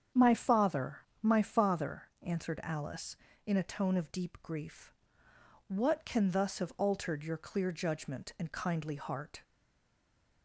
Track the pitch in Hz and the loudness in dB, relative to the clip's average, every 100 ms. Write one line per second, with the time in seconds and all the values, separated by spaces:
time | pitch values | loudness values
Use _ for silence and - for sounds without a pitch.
0 | _ 247 247 233 - 226 202 143 131 - | _ 6 6 6 4 4 4 2 -4 -8
1 | _ _ 220 220 208 - 202 170 143 156 | _ _ 4 4 4 2 4 2 -2 -6
2 | - _ - 170 - 156 - 156 143 - | -16 _ -6 -4 -4 -6 -4 -6 -6 -8
3 | - - - _ - 196 175 - 190 185 | -12 -14 -20 _ 0 0 0 -2 0 0
4 | 160 185 175 - - 160 156 - - _ | -2 -6 -6 -10 -8 -8 -8 -14 -20 _
5 | _ _ _ - - - _ 190 262 - | _ _ _ -20 -20 -20 _ 0 0 0
6 | - 233 196 185 196 - 175 - 202 196 | 0 2 2 2 0 -2 -6 0 0 0
7 | - 151 156 160 - 196 185 165 175 156 | -2 -4 -4 -8 -4 -2 -2 -2 -4 -4
8 | - 135 - - 165 - 180 165 151 143 | -6 -8 -10 -8 -8 -4 -2 -2 -4 -8
9 | - 135 147 - _ _ _ _ _ _ | -6 -6 -8 -16 _ _ _ _ _ _
10 | _ _ _ _ | _ _ _ _